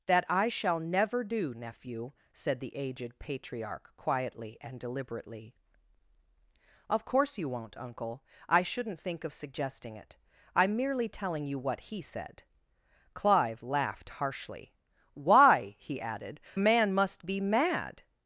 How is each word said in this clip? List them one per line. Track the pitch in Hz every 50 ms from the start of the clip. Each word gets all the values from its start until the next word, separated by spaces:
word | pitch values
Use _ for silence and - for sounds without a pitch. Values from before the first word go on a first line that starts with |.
| _
'That | - 180 180 175
I | - 160 185 208
shall | 240 - - - 190 170 165
never | 160 165 180 190 214 202 - 247 233
do, | 202 233 226 185 139 117
nephew,' | 113 117 117 - - - 123 117 113 117 120 - _ _ _ _
said | - - 156 135 120
the | 131 127 -
aged | 139 139 131 127 - 123 117 - _
patriarch | - - 139 131 - - 139 117 110 107 92 - _ - _
quietly | - - 160 139 127 127 117 - - 117 107 113 -
and | - 120 131 117
deliberately. | 123 120 127 135 131 - 117 113 - - 113 110 113 110 _ _ _ _ _ _ _ _ _ _ _ _ _ _ _ _ _ _ _ _ _ _ _ _ - _ _ -
'Of | 208 220 -
course | - - 262 - 180 -
you | - 165
won't, | 135 123 120 113 104 -
uncle. | - 127 123 117 - 117 113 117 135 _ _ - - - -
I | 165 175 180
shouldn't | - - 247 233 220 180 160
think | - 190 170 160 -
of | 147
suggesting | - - - 139 - - 143 135 - - - 117 110
it. | 107 - _ - _ _ _ _ _ - - _
I'm | - 185 196 208
merely | 226 262 277 277 254 240
telling | 214 - - 202 185 165 151 147
you | 143 139 135
what | 123 135 123 - - -
he | 220 196
said.' | - - - 110 85 - - - - _ _ _ _ _ _ _ _ _ _ _ _ _ _
Clive | - - 208 202 175 127 113 113 -
laughed | - 123 139 143 135 110 101 - - - -
harshly. | - 143 139 131 - - - 98 - - _ _ _ _ _ _ _ _ _ _
'Why,' | 147 139 156 202 254 285 269 180 127 117 98 104
he | _ - - 143 -
added, | - 113 110 101 - 98 147 - - - - 196
'man | 196 214 226 240 220 196
must | 190 190 196 185 - - -
be | 170 196 196
mad!' | 196 196 214 240 302 359 302 151 82 64 - - - _ _ _ _